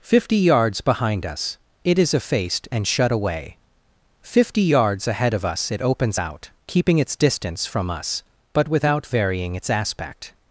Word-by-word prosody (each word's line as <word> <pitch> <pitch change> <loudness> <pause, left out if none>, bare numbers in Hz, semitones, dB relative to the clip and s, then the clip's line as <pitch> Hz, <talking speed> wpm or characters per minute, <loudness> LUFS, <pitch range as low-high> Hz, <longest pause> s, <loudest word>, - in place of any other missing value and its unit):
Fifty 230 -2 +3
yards 120 - +4
behind 110 -6 0
us - - -5 0.3
it 175 0 +3
is 180 -6 +4
effaced 100 - -1
and 110 -5 -2
shut 125 +3 +3
away; 100 -8 -3 0.6
fifty 230 -3 +2
yards 115 - +3
ahead 120 +1 0
of 100 -3 -2
us 90 0 -2
it 105 - -4
opens 125 -5 0
out, 85 -5 -6 0.2
keeping 175 -2 +3
its 135 -2 -1
distance 95 - 0
from 90 -2 -3
us, 80 -3 -4 0.3
but 150 +1 +2
without 150 -1 +1
varying 95 -7 -2
its 90 - -7
aspect. 105 0 -4
120 Hz, 160 wpm, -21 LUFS, 95-150 Hz, 0.6 s, yards